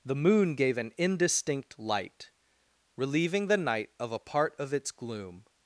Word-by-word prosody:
The 135 0 -3
moon 180 +2 +5
gave 130 -2 +2
an 115 -2 -4
indistinct 175 -6 +1
light, 110 -1 -5 0.6
relieving 165 +10 0
the 210 +1 +5
night 115 - -1
of 120 -1 -6
a 115 - -4
part 150 +1 0
of 145 0 -6
its 140 - -2
gloom. 105 -5 -11
140 Hz, 160 wpm, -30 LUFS, 115-175 Hz, 0.6 s, moon